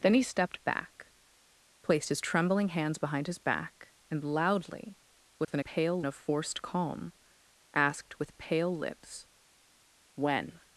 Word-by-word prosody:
Then 190 - +8
he 260 +2 +8
stepped 185 -7 0
back, - - -3 0.7
placed 150 - +3
his 140 -1 +1
trembling 190 +4 +3
hands 155 -3 0
behind 145 -1 -2
his 175 0 -4
back, - - -2 0.2
and 155 -2 -3
loudly, 190 +8 0 0.4
with 155 - -2
an 145 - +1
pale 170 +4 +1
of 140 0 -2
forced 150 +1 -1
calm, 165 - -3 0.6
asked 145 0 +2
with 150 +1 -6
pale 170 +2 +1
lips: 155 - -8 0.9
"When?" 140 0 0
160 Hz, 135 wpm, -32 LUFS, 145-180 Hz, 0.9 s, Then